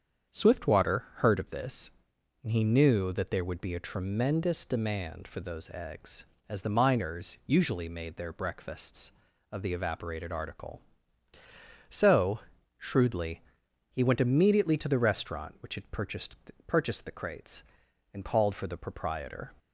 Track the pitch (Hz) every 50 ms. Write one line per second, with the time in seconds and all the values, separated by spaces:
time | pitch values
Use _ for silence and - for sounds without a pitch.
0 | _ _ _ _ _ _ - - - 208 262 - - - 110 98 90 92 92 117
1 | - - - - - 117 104 90 - - - 71 78 135 - - - - _ _
2 | _ _ _ _ _ _ _ _ - 110 110 113 110 107 117 131 151 143 120 101
3 | 95 92 90 104 95 - - 95 87 90 92 87 - 92 85 85 - - - 98
4 | 92 98 101 110 120 139 151 160 165 175 165 - - _ 131 113 110 107 104 101
5 | 90 80 82 82 - - - 104 87 87 85 80 80 - - 87 85 78 80 82
6 | - - - - - _ _ _ _ - 107 98 - 110 104 113 123 135 131 117
7 | 92 80 82 87 87 - - _ _ - 131 180 175 - 95 87 85 82 85 82
8 | 82 82 82 - 85 85 82 - 92 90 - - - - 76 - - - - -
9 | - - _ _ _ _ _ _ _ _ - 101 95 95 87 87 92 85 80 -
10 | - 85 82 80 85 85 85 78 80 - - - - - 50 - _ _ _ _
11 | _ _ _ _ _ _ - - - - - - - - - - - _ - -
12 | 208 202 175 113 92 95 107 - - - - _ _ _ _ _ - - - 135
13 | 123 120 113 87 82 82 82 - - _ _ _ _ _ _ _ _ _ _ 127
14 | 123 123 123 - 123 123 131 151 180 208 208 208 190 160 156 151 - 143 135 127
15 | 120 110 101 - - - - 76 78 80 - _ - - - 101 - - - -
16 | 101 - - 95 - - - _ _ - - _ _ - - 165 156 - - -
17 | - - - - - 85 80 - _ - - - - _ _ _ _ _ _ _
18 | _ _ - 101 95 - - 113 107 104 98 - 104 87 87 85 - 98 - -
19 | - 85 80 78 71 - - - - - - - _ _